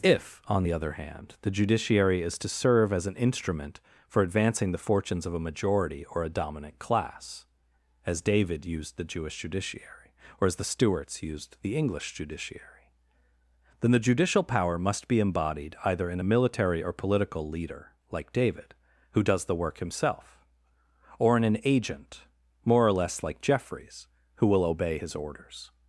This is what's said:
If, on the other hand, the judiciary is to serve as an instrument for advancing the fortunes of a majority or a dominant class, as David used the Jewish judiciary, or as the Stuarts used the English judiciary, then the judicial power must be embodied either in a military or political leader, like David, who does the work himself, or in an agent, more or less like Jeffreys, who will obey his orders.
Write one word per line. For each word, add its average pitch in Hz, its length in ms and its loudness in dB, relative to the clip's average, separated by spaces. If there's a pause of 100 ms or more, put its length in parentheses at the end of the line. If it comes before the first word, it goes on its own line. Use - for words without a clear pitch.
If, - 440 2
on 98 160 2
the 87 100 2
other 78 220 -2
hand, - 480 -12
the 104 100 -2
judiciary 101 720 2
is 85 180 -4
to 101 100 -6
serve 113 440 4
as 90 120 -2
an 95 120 -6
instrument 90 640 -2 (260)
for 104 160 2
advancing 107 480 2
the 87 60 -2
fortunes 95 480 -2
of 85 80 -4
a 85 80 -4
majority 82 640 -2
or - 180 -4
a 80 60 -4
dominant 76 500 -6
class, - 680 -4 (600)
as 85 160 -4
David 90 440 2
used 80 300 -6
the 90 80 -8
Jewish 78 340 -8
judiciary, - 760 -10 (260)
or 98 80 4
as 90 80 2
the - 80 -8
Stuarts - 580 0
used 76 400 -10
the 104 140 -4
English 123 380 -4
judiciary, - 800 -14 (880)
then 117 100 4
the 123 80 6
judicial 123 440 4
power 90 340 0
must 95 300 -2
be 117 140 4
embodied 78 540 -2 (100)
either 92 240 0
in 90 100 -4
a 90 60 -4
military 101 600 2
or 87 100 -4
political 98 560 -2
leader, 78 440 -10 (180)
like 80 220 -8
David, 120 420 -2 (380)
who 107 100 4
does 95 220 2
the 92 100 -2
work 85 240 -4
himself, - 680 -6 (760)
or 120 180 6
in 117 80 2
an 107 200 2
agent, 117 600 -2 (400)
more 117 220 6
or 104 60 6
less 90 300 -2
like 80 180 -6
Jeffreys, - 680 -2 (300)
who 113 100 4
will 95 180 4
obey 82 340 -2
his 78 180 -8
orders. - 560 -12 (180)